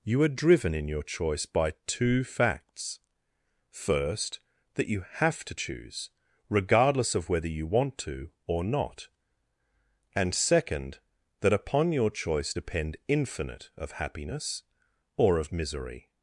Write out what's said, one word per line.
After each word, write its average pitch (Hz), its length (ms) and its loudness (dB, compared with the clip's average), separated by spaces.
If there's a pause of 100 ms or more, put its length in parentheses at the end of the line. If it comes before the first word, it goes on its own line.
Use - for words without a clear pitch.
You 123 200 2
are 151 120 2
driven 147 380 6
in 76 140 -2
your 76 160 -2
choice 78 420 -2
by 80 280 2 (120)
two 123 380 2
facts - 760 -4 (680)
first, - 680 -2 (340)
that - 140 -2
you 98 180 -2 (140)
have 160 260 0
to - 100 -10
choose, - 540 -10 (400)
regardless 113 680 4
of 92 140 -2
whether 82 180 2
you 78 180 -4
want 120 320 0
to 69 320 -10 (160)
or 85 180 -2
not; 117 460 -4 (1040)
and 92 180 0
second, 71 680 0 (420)
that 101 120 4
upon 151 380 2
your 120 180 2
choice - 440 -2
depend 78 460 -4 (120)
infinite 101 680 -2
of - 260 -10
happiness 76 600 -8 (540)
or 95 220 6
of 78 120 -2
misery. 69 600 -6 (120)